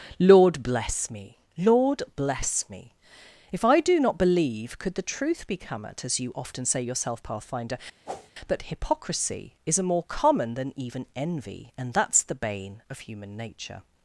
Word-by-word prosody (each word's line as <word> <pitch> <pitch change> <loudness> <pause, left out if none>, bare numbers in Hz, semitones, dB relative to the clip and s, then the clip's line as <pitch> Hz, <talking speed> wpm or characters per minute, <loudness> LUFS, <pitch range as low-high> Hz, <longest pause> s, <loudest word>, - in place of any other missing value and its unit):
Lord 185 -6 +9
bless 120 -2 -2
me! 110 +1 -15 0.2
Lord 245 +9 +4
bless 140 -2 -1
me! - - -18 0.6
If 185 +4 -3
I 270 +7 +7
do 350 +1 +4
not 250 -8 +1
believe, 155 -12 +1
could 190 -1 -6
the 190 - -3
truth 295 - -4
be 200 - -5
come 110 -9 -11
at, - - -12
as 125 0 0
you 125 -1 -7
often 130 - -9
say 130 +1 +2
yourself, 120 -1 -4
Pathfinder, 115 +2 -8 0.7
that - - -3
hypocrisy - - -4
is 160 +3 +4
a 190 - -1
more 175 -2 0
common 175 - +1
than 130 +1 -6
even 130 -1 -9
envy, 130 - -8
and 125 -1 -8
that's - - +5
the - - -8
bane 100 -3 -8
of 135 -3 -13
human 105 -1 -14
nature." 115 -2 -12
130 Hz, 165 wpm, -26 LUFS, 115-185 Hz, 0.7 s, Lord